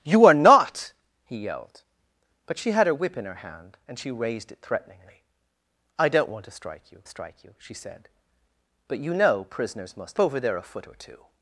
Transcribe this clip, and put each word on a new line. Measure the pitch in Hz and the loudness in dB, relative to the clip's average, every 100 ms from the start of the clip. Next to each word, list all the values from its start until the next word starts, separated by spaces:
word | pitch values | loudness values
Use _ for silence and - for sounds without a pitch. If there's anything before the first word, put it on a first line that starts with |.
"You | 147 214 | 2 8
are | 220 | 8
not!" | 147 170 277 - - - _ _ _ | 10 8 6 4 -8 -16 _ _ _
he | _ 117 | _ -12
yelled, | 101 67 - - _ _ _ _ _ _ - | -10 -12 -14 -20 _ _ _ _ _ _ -12
but | 165 | -8
she | 233 | -4
had | 214 185 | 0 0
her | |
whip | 147 175 131 | 0 -6 -8
in | |
her | 98 | -14
hand | 90 90 82 87 _ - | -14 -18 -18 -20 _ -20
and | 123 | -14
she | 139 | -12
raised | 120 117 113 - | -8 -6 -8 -14
it | - | -20
threateningly. | - 110 - 95 - _ _ _ _ _ _ _ _ - | -6 -6 -6 -20 -20 _ _ _ _ _ _ _ _ -2
"I | 156 | 0
don't | 156 - | 0 -2
want | 110 | -10
to | - | -18
strike | - - 78 _ | -16 -16 -16 _
you | 92 - | -20 -20
strike | - 85 _ | -16 -16 _
you," | 92 _ | -20 _
she | - | -18
said, | 107 101 85 _ _ _ _ _ _ _ _ _ | -16 -16 -20 _ _ _ _ _ _ _ _ _
"but | 117 | -8
you | 147 | -6
know | 175 202 101 95 | 0 2 2 -6
prisoners | - 117 107 92 - | -8 -8 -8 -16 -16
must | 90 - | -10 -2
over | 185 135 | -2 0
there | 120 90 | -4 -4
a | |
foot | - - - | -8 -16 -16
or | |
two!" | - - - _ _ | -20 -20 -20 _ _